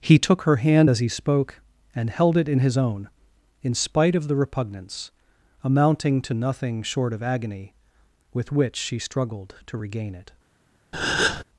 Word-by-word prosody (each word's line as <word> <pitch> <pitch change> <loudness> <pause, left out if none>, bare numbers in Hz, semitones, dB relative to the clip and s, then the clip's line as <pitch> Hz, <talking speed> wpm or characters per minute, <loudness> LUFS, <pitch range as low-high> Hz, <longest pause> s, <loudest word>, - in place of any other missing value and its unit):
He 160 - +9
took 185 +4 +3
her 155 -2 +4
hand 155 +1 +6
as 125 -4 +3
he 120 - 0
spoke, 140 +2 -1 0.3
and 115 -1 -4
held 170 +8 +3
it 165 -3 +3
in 140 -3 +1
his 135 -1 +2
own, 105 -6 -1 0.5
in 125 -2 -2
spite 155 +9 +2
of 155 -4 -1
the 145 - 0
repugnance, 100 -10 -5 0.5
amounting 140 0 +3
to 130 - -5
nothing 125 -1 -4
short 120 +1 -2
of 110 - -10
agony, 110 -6 -5 0.6
with 120 0 -6
which 145 -5 0
she 120 - -4
struggled 110 -7 -6
to 120 - -10
regain 105 -1 -8
it. 90 +2 -20
130 Hz, 160 wpm, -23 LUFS, 110-145 Hz, 0.6 s, He